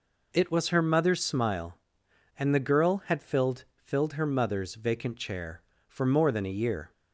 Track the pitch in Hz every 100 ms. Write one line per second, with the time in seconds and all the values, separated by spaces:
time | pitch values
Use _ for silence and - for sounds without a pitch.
0 | _ _ _ - 180 131 - 170 160 160
1 | 170 175 - 139 113 92 85 - _ _
2 | _ _ _ - 139 143 131 143 170 190
3 | - 165 - 139 131 123 - _ _ 139
4 | 151 147 151 135 113 98 92 110 113 113
5 | 123 113 - 95 82 82 _ _ _ -
6 | 127 143 160 107 95 98 117 78 76 _
7 | _